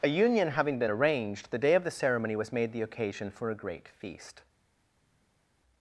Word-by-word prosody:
A -, -, +6 dB
union 205 Hz, +5 st, +4 dB
having 145 Hz, -3 st, 0 dB
been 115 Hz, -, +1 dB
arranged, 110 Hz, -4 st, 0 dB
the 120 Hz, -, -3 dB
day 140 Hz, -, +5 dB
of 185 Hz, -, +5 dB
the 165 Hz, -, -3 dB
ceremony 115 Hz, -6 st, 0 dB
was 110 Hz, +2 st, -5 dB
made 115 Hz, -2 st, -1 dB
the 115 Hz, -1 st, -5 dB
occasion 105 Hz, -2 st, -6 dB
for 110 Hz, +3 st, -6 dB
a -, -, -5 dB
great -, -, -10 dB
feast. -, -, -15 dB
120 Hz, 185 wpm, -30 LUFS, 110-150 Hz, -, A